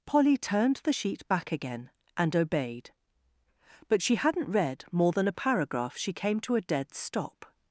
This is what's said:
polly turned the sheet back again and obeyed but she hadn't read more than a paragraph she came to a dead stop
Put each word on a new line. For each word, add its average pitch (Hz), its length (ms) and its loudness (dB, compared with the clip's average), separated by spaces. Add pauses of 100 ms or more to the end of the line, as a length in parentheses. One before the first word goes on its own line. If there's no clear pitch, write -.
polly 285 320 4
turned 226 460 0
the 302 100 0
sheet - 380 -4
back 175 220 -2
again 123 400 -6 (260)
and 165 180 2
obeyed 139 560 -2 (960)
but 208 120 4
she 247 140 2
hadn't 320 340 0
read 165 460 -2
more 175 200 4
than 196 160 0
a 190 40 -2
paragraph 139 640 -2
she - 160 -6
came 214 280 -2
to 247 140 -2
a 220 60 2
dead - 340 -4
stop - 500 -8 (260)